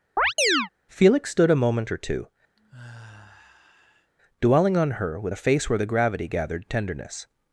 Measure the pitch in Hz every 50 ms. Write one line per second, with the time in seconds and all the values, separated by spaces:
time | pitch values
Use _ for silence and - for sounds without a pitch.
0 | _ _ _ - 679 - - - 554 440 349 285 220 185 _ _ _ _ - -
1 | 190 190 247 285 - - - - 170 160 160 139 123 120 117 117 110 - 95 78
2 | - - 76 62 53 - _ _ _ _ _ _ _ _ - 123 120 120 117 113
3 | 110 110 107 104 104 101 - - - - - _ _ _ _ _ _ _ _ _
4 | _ _ _ _ _ _ _ _ - 120 127 151 185 196 190 175 160 147 120 107
5 | 104 85 78 92 110 92 95 - - 131 135 - - - 120 104 107 104 113 113
6 | 117 117 101 90 92 82 - 85 80 76 85 85 - _ - 117 107 95 82 67
7 | 60 - - - - _ _ _ _ _